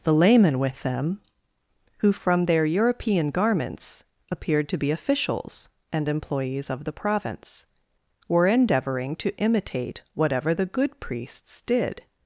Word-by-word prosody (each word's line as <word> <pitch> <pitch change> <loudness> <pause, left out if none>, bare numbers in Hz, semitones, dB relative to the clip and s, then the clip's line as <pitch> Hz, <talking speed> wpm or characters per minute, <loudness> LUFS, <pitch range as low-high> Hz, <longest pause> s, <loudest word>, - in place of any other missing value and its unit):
The 160 - +3
laymen 180 - +7
with 135 0 -2
them, 135 +10 -2 0.8
who 205 - +4
from 180 -3 +1
their 165 -2 +3
European 200 -2 +1
garments 190 +2 -1 0.3
appeared 150 -1 0
to - - -1
be 145 0 0
officials 280 - -2 0.2
and 155 -2 -1
employees 140 -2 -3
of 130 +2 -6
the 155 - -5
province, 210 +4 -4 0.6
were 170 +1 +4
endeavoring 135 - +2
to 200 - -3
imitate 210 - -1
whatever 155 0 +1
the 190 +3 0
good 260 +10 -2
priests - - -9
did. 245 0 -1
165 Hz, 130 wpm, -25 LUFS, 145-205 Hz, 0.8 s, laymen